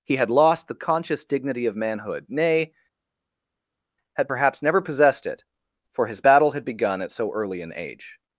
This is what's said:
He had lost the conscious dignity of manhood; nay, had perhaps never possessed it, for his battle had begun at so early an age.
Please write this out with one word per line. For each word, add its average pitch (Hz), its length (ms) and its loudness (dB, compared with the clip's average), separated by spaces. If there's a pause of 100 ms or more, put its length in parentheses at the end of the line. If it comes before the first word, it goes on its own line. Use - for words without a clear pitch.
He 139 120 -2
had 127 140 0
lost 156 380 4
the - 80 -8
conscious 165 500 -4
dignity 131 420 -4
of 101 80 -2
manhood; 107 520 -6
nay, 160 460 -2 (1400)
had 139 140 -2
perhaps 135 360 0
never 165 200 2
possessed 147 440 2
it, - 160 -8 (480)
for 117 160 -2
his 107 140 -12
battle 143 340 6
had 135 120 -8
begun 107 360 -2
at 90 120 -8
so 110 220 -6
early 95 280 -6
an 82 160 -12
age. - 420 -14 (200)